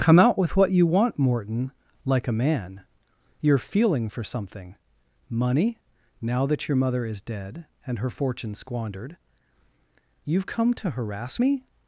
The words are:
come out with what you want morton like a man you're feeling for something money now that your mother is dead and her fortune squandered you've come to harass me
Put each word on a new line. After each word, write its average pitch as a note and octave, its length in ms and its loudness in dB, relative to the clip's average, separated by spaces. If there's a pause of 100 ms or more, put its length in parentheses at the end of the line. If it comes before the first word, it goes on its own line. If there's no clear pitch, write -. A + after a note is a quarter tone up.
come E3 160 8
out G#3 180 6
with F3+ 220 0
what F#3+ 140 4
you F3 160 6
want F#3+ 320 2
morton A#2+ 520 0 (340)
like C3 220 0
a A#2+ 40 0
man A2 500 -2 (580)
you're D3 200 4
feeling D#3+ 500 0
for A#2 140 -8
something G2 500 -10 (560)
money B2 500 0 (400)
now B2 280 -2
that D3 200 -2
your C#3+ 80 0
mother B2+ 300 0
is G#2+ 160 -6
dead G#2+ 440 -10 (200)
and B2 140 -4
her B2 100 -4
fortune A#2+ 460 -4
squandered A2+ 600 -8 (1080)
you've F3+ 220 0
come A#3 260 0
to G#3+ 160 -4
harass A2 500 -6
me C4 280 0 (220)